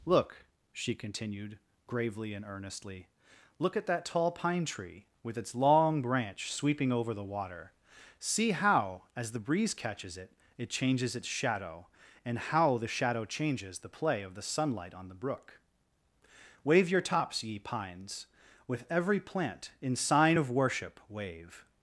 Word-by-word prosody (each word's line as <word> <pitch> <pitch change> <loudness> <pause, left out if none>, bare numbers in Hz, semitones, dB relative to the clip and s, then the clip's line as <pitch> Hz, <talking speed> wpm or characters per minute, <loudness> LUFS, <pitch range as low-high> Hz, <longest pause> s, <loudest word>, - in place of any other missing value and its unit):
Look," - - +3 0.3
she 120 - -3
continued, 105 -1 -8 0.3
gravely 110 -2 -3
and 100 0 -9
earnestly 100 -2 -11 0.5
"look 185 +6 +1
at 210 - -2
that 175 -3 0
tall 170 0 +2
pine 175 0 -1
tree, 95 - -8 0.2
with 115 0 -8
its 115 0 -6
long 150 +4 +6
branch 120 -6 -1
sweeping 145 -2 +1
over 115 -1 0
the 100 -2 -8
water; 100 -3 -8 0.5
see 225 +1 +3
how, 145 - +3
as 120 -3 -5
the 125 - -5
breeze 180 - +1
catches 100 -3 -7
it, 95 0 -15 0.2
it 120 - -8
changes 130 -2 +1
its 120 - -6
shadow, - - -2 0.4
and 120 -1 -3
how 155 -4 +4
the 115 - -4
shadow 120 -2 0
changes 110 -8 -3
the - - -16
play 155 -10 0
of 95 -1 -13
the 105 - -13
sunlight 105 - -2
on 95 +1 -14
the 95 - -16
brook: 95 - -7 1.0
'Wave 175 +6 +7
your 185 -1 +5
tops, 170 -6 0
ye 110 -2 -7
pines; 100 -3 -8 0.4
With 125 -1 -5
every 175 +4 +3
plant, 185 -3 -5
in 130 -2 -1
sign 155 +6 +6
of 155 -5 +3
worship 130 +1 0
wave.' 90 -6 -11
120 Hz, 155 wpm, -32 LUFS, 100-155 Hz, 1.0 s, Wave